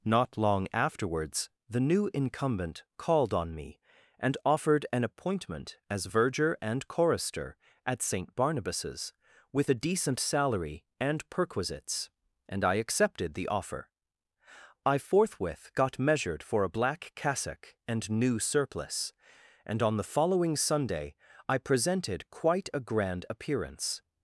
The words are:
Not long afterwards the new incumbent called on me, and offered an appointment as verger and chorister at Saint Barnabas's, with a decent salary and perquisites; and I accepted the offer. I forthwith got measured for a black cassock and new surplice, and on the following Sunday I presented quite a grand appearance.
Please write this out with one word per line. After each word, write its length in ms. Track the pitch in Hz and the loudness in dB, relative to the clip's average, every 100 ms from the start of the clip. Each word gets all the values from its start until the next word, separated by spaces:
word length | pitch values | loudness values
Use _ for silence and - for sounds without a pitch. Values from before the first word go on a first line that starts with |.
Not 320 | 110 113 123 | 4 2 2
long 320 | - 107 98 95 | 2 2 2 0
afterwards 760 | 113 147 - 95 80 78 - - _ _ | 0 -2 -2 -2 -2 -2 -6 -8 _ _
the 100 | 117 | 0
new 300 | 135 190 208 | 2 2 2
incumbent 760 | 143 131 - 139 101 85 80 _ - | -2 -2 -2 -2 0 -2 -6 _ -8
called 380 | - 160 117 | 2 2 4
on 180 | 98 82 | 0 -2
me, 260 | 80 71 - _ _ _ _ | -8 -12 -16 _ _ _ _
and 180 | 127 135 | -2 2
offered 420 | 139 151 160 151 147 | 2 4 4 2 2
an 120 | 123 | 0
appointment 720 | 117 - 180 196 - 78 65 - _ | 0 -2 -4 -4 -6 -10 -10 -16 _
as 160 | 101 | -6
verger 520 | 92 110 131 131 156 - | 0 2 2 2 0 0
and 240 | 110 127 - | -4 -4 -4
chorister 720 | - 170 110 - - 67 - _ _ | 2 2 2 -2 -6 -8 -12 _ _
at 160 | - 127 | -6 -4
Saint 320 | - 101 87 - | -2 -4 -4 0
Barnabas's, 760 | 135 151 90 - 82 62 - _ _ - _ | 0 0 -4 -6 -8 -8 -12 _ _ -20 _
with 180 | 135 143 | 0 2
a 60 | |
decent 440 | 123 165 185 - 123 | 2 2 0 0 -2
salary 680 | - 147 143 104 78 76 _ _ | 0 2 2 0 -2 -8 _ _
and 260 | 135 156 - | -2 -2 -4
perquisites; 800 | - 175 104 87 71 - - - _ _ _ - | -4 -2 -2 -4 -6 -6 -8 -8 _ _ _ -8
and 160 | 98 | 0
I 120 | 92 | 2
accepted 580 | 101 113 - 208 - 85 | 2 0 0 0 0 -6
the 140 | 82 87 | -4 -2
offer. 420 | 101 - 65 - _ _ _ _ _ _ - - _ | -2 -4 -10 -12 _ _ _ _ _ _ -20 -20 _
I 140 | - 139 | 0 0
forthwith 720 | - 190 220 - 87 78 - | 4 4 4 0 -6 -6 -6
got 260 | - 131 - | 0 0 2
measured 440 | 135 151 - 76 | 2 2 0 -6
for 200 | - 110 | 0 0
a 120 | 95 | 2
black 380 | 110 123 156 - | 0 -2 -2 -12
cassock 600 | - 147 131 - - - _ - | -4 -2 -2 -6 -10 -18 _ -4
and 180 | 113 107 | -4 0
new 280 | 110 127 113 | 2 2 2
surplice, 760 | - 147 139 87 69 - - _ - - - _ | 0 0 0 -6 -6 -6 -8 _ -20 -20 -20 _
and 160 | - 113 | -6 0
on 160 | 113 107 | 2 0
the 140 | 95 | 0
following 460 | 147 170 185 170 147 | 2 2 2 2 0
Sunday 580 | - 151 120 82 73 - _ - - | 0 0 0 -4 -6 -14 _ -12 -4
I 80 | 131 | -2
presented 720 | - 135 139 190 175 87 - | 2 2 2 0 -2 -6 -8
quite 380 | - 160 180 - | 0 2 2 -2
a 60 | 147 | -6
grand 460 | 117 110 95 90 - | 0 0 2 -2 -6
appearance. 720 | - - 135 76 - - - _ _ | -8 -2 -2 -2 -6 -8 -8 _ _